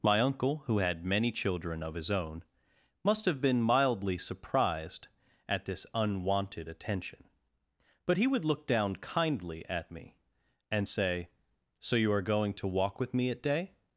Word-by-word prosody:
My 105 0 +6
uncle, 135 +3 +1
who 110 -6 +2
had 90 -2 0
many 105 +5 +3
children 85 -6 -3
of 80 0 -6
his 80 -1 -4
own, 85 -4 -2 0.6
must 215 +2 +3
have 160 -8 +1
been 130 -3 +4
mildly 115 -6 +3
surprised - - -1 0.4
at - - -1
this - - -2
unwonted 100 -4 -1
attention, 95 +3 -6 0.8
but 180 0 +3
he 235 +6 +5
would 260 -12 +1
look 150 -1 0
down 105 -6 +2
kindly 110 - -2
at - - -4
me, - - -15 0.5
and 105 -2 +1
say, 90 -4 +1 0.5
"So - - +1
you 110 -2 +4
are 100 -1 +2
going 105 0 +1
to 100 0 -4
walk 95 +3 0
with 130 0 -3
me 125 0 +2
at 120 - -5
day?" 155 +6 0
105 Hz, 165 wpm, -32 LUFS, 95-130 Hz, 0.8 s, My